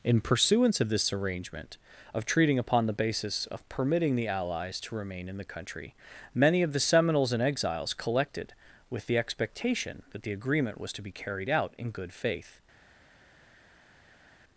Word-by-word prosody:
In 120 -1 +4
pursuance 205 - +5
of 110 - +1
this 105 -2 +2
arrangement 95 -2 -6 0.4
of 110 0 -3
treating 155 0 +5
upon 120 -1 +2
the 110 - -1
basis 105 -1 -1
of - - -11
permitting 145 +1 +1
the 120 -2 -1
allies 90 -2 -3
to - - -8
remain 95 -4 -8
in 95 - -9
the 100 - -9
country, - - -11 0.4
many 155 +8 +6
of 160 -4 -1
the 140 - +1
Seminoles 155 -3 +5
and 120 -1 +1
Exiles 130 - 0
collected - - -2 0.4
with - - -7
the 120 0 +2
expectation 210 - -3
that 100 +2 -12
the 105 - -4
agreement 130 +3 -1
was - - -6
to 105 - -10
be 100 - -11
carried 95 +3 -6
out 155 +1 +1
in 120 -1 -6
good 95 -4 -9
faith. - - -5
115 Hz, 165 wpm, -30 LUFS, 100-140 Hz, 0.4 s, many